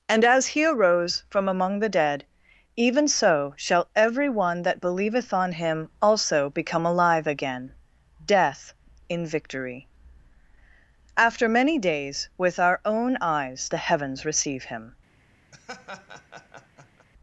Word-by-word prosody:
And 220 Hz, +2 st, +5 dB
as 255 Hz, +2 st, +5 dB
he 300 Hz, +1 st, +1 dB
arose 175 Hz, -, +2 dB
from 200 Hz, -1 st, -1 dB
among 185 Hz, +1 st, -1 dB
the 220 Hz, +2 st, -1 dB
dead, 145 Hz, -7 st, 0 dB, 0.5 s
even 250 Hz, +5 st, +2 dB
so 160 Hz, -, +2 dB
shall 175 Hz, +3 st, 0 dB
every 235 Hz, +7 st, +3 dB
one 175 Hz, -7 st, -1 dB
that 180 Hz, -1 st, -1 dB
believeth 205 Hz, +7 st, -2 dB
on 185 Hz, -2 st, 0 dB
him 160 Hz, -2 st, -4 dB
also 205 Hz, -9 st, +3 dB
become 165 Hz, +3 st, -3 dB
alive 170 Hz, -2 st, +2 dB
again. 135 Hz, -3 st, -5 dB, 0.5 s
Death -, -, +1 dB, 0.4 s
in 170 Hz, -1 st, -5 dB
victory. 130 Hz, -4 st, -8 dB, 1.3 s
After 230 Hz, 0 st, +4 dB
many 260 Hz, +8 st, +3 dB
days, 145 Hz, -, -3 dB
with 180 Hz, -1 st, -1 dB
our 180 Hz, +1 st, +3 dB
own 235 Hz, +4 st, -1 dB
eyes 140 Hz, -6 st, -3 dB
the 170 Hz, -, -2 dB
heavens 145 Hz, -6 st, -2 dB
receive 150 Hz, -4 st, -2 dB
him. 115 Hz, +2 st, -13 dB
175 Hz, 120 wpm, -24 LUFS, 150-220 Hz, 1.3 s, And